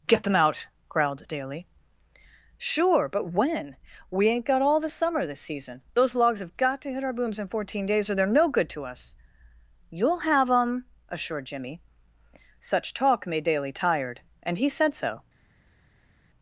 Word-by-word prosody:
"Get 230 Hz, -2 st, +5 dB
them 200 Hz, -1 st, +1 dB
out!" 155 Hz, -3 st, +3 dB, 0.2 s
growled 145 Hz, -3 st, -1 dB
Daly. 145 Hz, +2 st, -8 dB, 0.9 s
"Sure! 365 Hz, -9 st, +3 dB
But 200 Hz, -, -3 dB
when? 195 Hz, -, -1 dB, 0.3 s
We 195 Hz, +3 st, +3 dB
ain't 235 Hz, +1 st, -1 dB
got 265 Hz, -1 st, +3 dB
all 295 Hz, +2 st, +4 dB
the 315 Hz, 0 st, -1 dB
summer 325 Hz, -, +1 dB
this 145 Hz, -1 st, -3 dB
season. 135 Hz, -4 st, -5 dB
Those 250 Hz, 0 st, +3 dB
logs 235 Hz, -3 st, +3 dB
have 180 Hz, -3 st, -10 dB
got 260 Hz, +1 st, +1 dB
to 275 Hz, -2 st, -7 dB
hit 265 Hz, +1 st, -5 dB
our 260 Hz, -1 st, -2 dB
booms 235 Hz, -3 st, -3 dB
in 210 Hz, -2 st, -5 dB
fourteen 205 Hz, 0 st, -4 dB
days 210 Hz, +1 st, +1 dB
or 205 Hz, -, -1 dB
they're 190 Hz, 0 st, +3 dB
no 295 Hz, -, +4 dB
good 175 Hz, -, 0 dB
to 145 Hz, -2 st, -7 dB
us!" 125 Hz, -, -3 dB, 0.8 s
"You'll 245 Hz, -, +1 dB
have 290 Hz, -6 st, +3 dB
'em," 245 Hz, 0 st, +2 dB, 0.2 s
assured 155 Hz, -5 st, -2 dB
Jimmy. 140 Hz, +3 st, -9 dB, 0.8 s
Such -, -, +1 dB
talk 255 Hz, -6 st, +2 dB
made 160 Hz, -3 st, -3 dB
Daly 145 Hz, -4 st, -1 dB
tired, 140 Hz, -6 st, -1 dB, 0.2 s
and 175 Hz, -, -2 dB
he 275 Hz, +8 st, +1 dB
said 310 Hz, +1 st, +3 dB
so. -, -, -2 dB
210 Hz, 170 wpm, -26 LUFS, 155-265 Hz, 0.9 s, Get